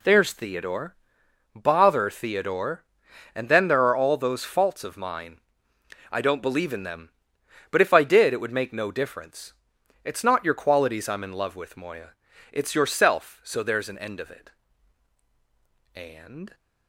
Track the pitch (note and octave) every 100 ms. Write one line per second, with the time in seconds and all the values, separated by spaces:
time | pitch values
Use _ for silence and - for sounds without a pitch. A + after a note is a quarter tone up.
0 | - G#3 F3 - G#2+ F2 F2+ F#2 E3 _
1 | _ _ _ _ _ A2 C#3+ D#3+ G3 C#3+
2 | G2+ - A#2 G2+ G2 F#2 A2 E3+ _ _
3 | _ - - - A#2 D#3+ F#3+ C#3 B2 B2
4 | C3+ D3 B2+ B2+ - - F#3+ - G2 F#2+
5 | F#2 E2+ E2+ D#2+ _ _ _ _ _ -
6 | - A#2 C3 C#3+ C3 C3 E3+ A2+ F#2 E2+
7 | D#2+ _ _ _ _ - _ - - E3+
8 | C#3 G3+ F3+ B2 A#2 B2+ B2+ A2 G#2 G2
9 | C#3 - E2 - - _ _ _ _ _
10 | - - A#3 B3+ E3 C3+ - C#3+ C3 A2
11 | G#2 G2+ G2 F#2 G2 F#2 E2 E2+ F2 E2
12 | E2 _ _ - - - C#3 D#3 C#3 -
13 | F#3+ E2+ - - - A#2 G#2+ G#2+ G#2 G2
14 | G#2 F#2+ E2+ - - _ _ _ _ _
15 | _ _ _ _ _ _ _ _ _ -
16 | E2+ D#2+ E2+ C#3 G3 _ _ _